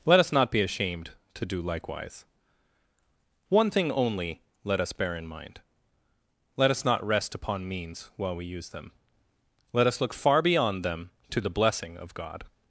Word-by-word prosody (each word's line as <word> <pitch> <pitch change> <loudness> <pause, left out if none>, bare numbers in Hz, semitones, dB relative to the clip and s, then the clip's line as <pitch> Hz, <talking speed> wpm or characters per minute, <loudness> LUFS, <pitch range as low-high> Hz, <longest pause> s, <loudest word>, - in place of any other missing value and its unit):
Let 180 +2 +9
us 180 - +4
not 135 -5 +5
be 110 - +2
ashamed 90 -4 -3 0.2
to - - -5
do 90 -2 -4
likewise. 85 -2 -8 1.2
One 215 +3 +6
thing 195 -6 +1
only 100 - -2 0.2
let 100 -2 0
us 90 - -3
bear 90 -2 -3
in 80 -1 -10
mind. 80 +1 -14 1.0
Let 135 0 +6
us 135 0 -2
not 120 -3 +2
rest 105 -1 0
upon 100 -3 -5
means 85 -3 -9
while 95 -3 -4
we 85 +1 -9
use 90 -1 -10
them. - - -13 0.8
Let 120 +1 +5
us 125 +3 0
look 125 -3 -1
far 145 +2 +4
beyond 135 - +2
them 85 0 -5 0.2
to - - -1
the - - -3
blessing 95 -4 0
of 90 0 -15
God. - - -11
100 Hz, 175 wpm, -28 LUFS, 85-130 Hz, 1.2 s, Let